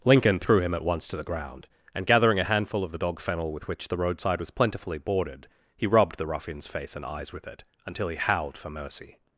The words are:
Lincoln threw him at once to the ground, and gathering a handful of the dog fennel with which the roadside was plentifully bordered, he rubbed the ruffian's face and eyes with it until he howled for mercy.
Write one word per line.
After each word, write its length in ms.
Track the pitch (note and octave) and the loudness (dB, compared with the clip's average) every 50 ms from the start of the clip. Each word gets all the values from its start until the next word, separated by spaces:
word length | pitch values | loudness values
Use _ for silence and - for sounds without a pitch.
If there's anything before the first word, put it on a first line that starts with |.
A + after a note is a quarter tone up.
| _ | _
Lincoln 360 | B2 C3+ C3+ - A2 F#2+ F2 | 8 6 8 8 4 2 4
threw 200 | - - A2+ F#2+ | 4 4 4 4
him 120 | F2 F2 F2 | 4 2 -2
at 100 | E2 D#2 | 0 0
once 240 | E2+ E2+ E2 - | 0 -2 -2 -4
to 100 | - - | -6 -6
the 60 | D#2 D2+ | -6 -4
ground, 440 | - E2+ D#2+ D2+ C2+ B1+ C2+ - _ _ _ _ - _ | -4 -6 -6 -6 -8 -12 -16 -20 _ _ _ _ -10 _
and 120 | - F#2+ | -6 4
gathering 340 | - A#2 A#2 A#2 A2+ G#2+ F#2+ | 4 6 6 8 6 4 4
a 40 | |
handful 420 | E2+ F2+ G#2+ G#2 G#2 - - G#2 | 2 2 2 0 0 -2 -2 -4
of 80 | F#2+ E2 | -4 -4
the 80 | D#2+ E2 | -4 -4
dog 200 | F#2 F2 E2+ - | -4 -4 -4 -4
fennel 320 | - - F2 E2 E2 D#2+ | -6 -4 -4 -2 -2 -4
with 160 | D#2 D2 - | -4 -6 -6
which 220 | - F2 - - - | -8 -8 -8 -4 -6
the 80 | F#2 | -2
roadside 420 | F2 F2+ F2 F2+ - - G2 F2+ F2 | 0 0 -2 -2 -2 0 -2 0 0
was 120 | E2+ - | -4 -8
plentifully 480 | _ - B2+ A2 - - - F#2 E2 D2+ | _ 0 0 0 0 -6 -8 -8 -8 -6
bordered, 480 | - - G2 F#2 F2 D2 - C#2 - - _ _ _ _ _ | -4 -2 0 0 0 -2 -8 -14 -20 -20 _ _ _ _ _
he 100 | _ G#2+ | _ 0
rubbed 300 | G2+ G#2+ A2 G2+ E2 - | 4 6 6 6 4 0
the 100 | - E2 | -6 -4
ruffian's 400 | D#2 D#2 D2+ - - D2+ - - | -4 -4 -6 -6 -8 -10 -8 -10
face 280 | - - D#2 C#2+ - - | -8 -8 -8 -8 -8 -10
and 100 | D#2 C#2+ | -10 -8
eyes 280 | C#2+ D2+ D2 D2 - | -8 -8 -8 -8 -10
with 140 | - D#2 - | -10 -12 -12
it 180 | - - - - _ _ _ _ | -14 -16 -16 -20 _ _ _ _
until 240 | F#2+ F2 - G#2 E2 | -12 -6 -4 -4 -4
he 80 | E2 | -4
howled 400 | - - - G2+ E2+ D#2 C#2+ C#2+ | -2 0 0 0 0 0 -4 -8
for 120 | - - E2+ | -10 -12 -10
mercy. 500 | D2+ D2+ D2 C#2 - - - - - _ _ _ _ | -10 -8 -8 -10 -10 -12 -14 -16 -20 _ _ _ _